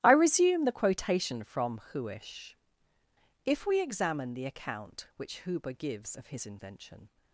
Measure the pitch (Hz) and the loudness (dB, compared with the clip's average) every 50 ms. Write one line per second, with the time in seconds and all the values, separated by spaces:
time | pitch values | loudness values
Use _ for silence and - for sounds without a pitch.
0 | - 247 262 302 330 311 - - 359 359 359 339 302 254 - - - 196 190 - | 10 10 10 10 8 4 6 4 4 4 4 4 2 0 0 2 2 2 2 2
1 | - - 180 185 - - 127 113 104 - - 139 123 120 117 107 - - - 147 | 0 0 0 0 0 -4 -6 -8 -10 -6 -2 -2 -2 -2 -2 -8 -12 -8 -8 -6
2 | 120 107 98 - - - - - - - - _ _ _ _ _ _ _ _ _ | -6 -6 -8 -10 -12 -14 -16 -14 -16 -18 -20 _ _ _ _ _ _ _ _ _
3 | _ _ _ _ _ _ _ _ _ 262 294 - - 403 392 381 370 285 208 - | _ _ _ _ _ _ _ _ _ -2 -2 0 0 0 0 0 0 -2 -2 -2
4 | 196 165 156 147 131 123 120 127 131 135 - - - - 113 107 104 - - - | -2 -2 -2 -4 -4 -6 -6 -6 -8 -8 -10 -8 -8 -8 -8 -8 -10 -12 -14 -16
5 | - - _ - - - - - - 180 180 160 - - 127 _ - 147 117 104 | -18 -18 _ -12 -12 -12 -12 -12 -6 -6 -6 -4 -4 -8 -8 _ -6 -6 -6 -6
6 | 107 - - 131 - - 143 120 - 107 101 101 - 95 98 - - - - - | -10 -12 -12 -12 -12 -12 -10 -10 -10 -10 -12 -14 -14 -16 -16 -16 -18 -18 -18 -20
7 | - - _ _ _ _ | -20 -20 _ _ _ _